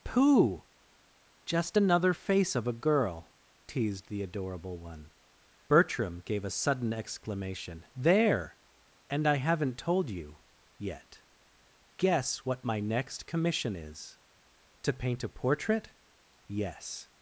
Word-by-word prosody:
"Pooh! 275 +3 +5 0.8
Just 170 +3 0
another 185 -3 +5
face 195 -2 +2
of 120 -1 -1
a 120 - 0
girl," 115 - 0 0.3
teased 100 -3 -3
the 100 -1 -5
adorable 95 -2 -7
one. 80 -2 -15 0.6
Bertram 85 0 +4
gave 105 -1 -3
a 100 - -4
sudden 120 +2 0
exclamation. 95 -6 -7
"There! 195 - +4 0.5
And 150 +2 +1
I 145 - +6
haven't 145 -3 0
told 175 -1 0
you, 75 -6 -9 0.4
yet. - - -10 0.8
Guess 175 -8 +1
what 130 0 -3
my 110 -3 -1
next 110 +5 -3
commission 165 - 0
is." 75 -2 -13 0.6
"To - - +1
paint 125 0 -4
a - - -3
portrait?" 175 - -1 0.5
"Yes." 100 -5 -6
120 Hz, 120 wpm, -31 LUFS, -, 0.8 s, I